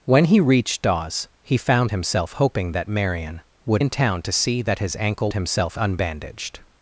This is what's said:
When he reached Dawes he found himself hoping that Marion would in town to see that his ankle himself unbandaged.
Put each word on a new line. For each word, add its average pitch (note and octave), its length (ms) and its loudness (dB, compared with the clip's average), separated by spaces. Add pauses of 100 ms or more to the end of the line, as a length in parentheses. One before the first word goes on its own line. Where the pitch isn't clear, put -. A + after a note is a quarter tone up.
When C3+ 200 6
he G3 140 6
reached C3 420 2
Dawes E2 460 -2 (160)
he C3+ 140 0
found B2 340 2
himself F#2 440 -2
hoping G2+ 380 0
that E2+ 160 -4
Marion E2+ 540 -4 (240)
would A2 180 2
in C#3 100 2
town G2+ 340 0
to G2 100 -4
see A#2+ 300 -2
that A2 160 -2
his G2 180 -4
ankle G#2 360 -2
himself F2+ 440 -2
unbandaged. F#2 840 -4 (220)